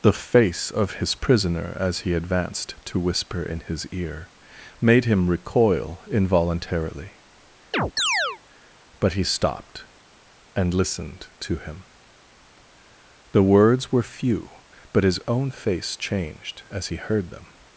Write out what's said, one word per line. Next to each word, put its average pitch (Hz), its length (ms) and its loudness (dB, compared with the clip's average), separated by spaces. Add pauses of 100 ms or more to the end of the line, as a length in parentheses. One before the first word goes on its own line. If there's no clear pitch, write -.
The 104 120 6
face - 580 2
of 104 240 -2
his - 180 -4
prisoner 87 680 0
as 92 200 -2
he 87 140 -2
advanced 87 600 -4 (120)
to - 140 -2
whisper 87 440 -2
in 82 160 -6
his 78 280 -6
ear, 82 440 -8 (500)
made 117 240 6
him 95 240 4
recoil 87 800 0
involuntarily. 85 1120 0 (1800)
But 95 140 2
he 95 120 -2
stopped - 600 -4 (720)
and 90 160 2
listened 85 560 -4 (120)
to 82 180 -6
him. 80 280 -14 (1500)
The 104 100 6
words 104 500 6
were 123 100 4
few, 107 500 -4 (420)
but 95 100 4
his 92 240 2
own 127 220 -2
face - 480 -4
changed - 720 -6
as 95 180 -8
he 85 120 -6
heard 95 340 -2
them. - 240 -18 (240)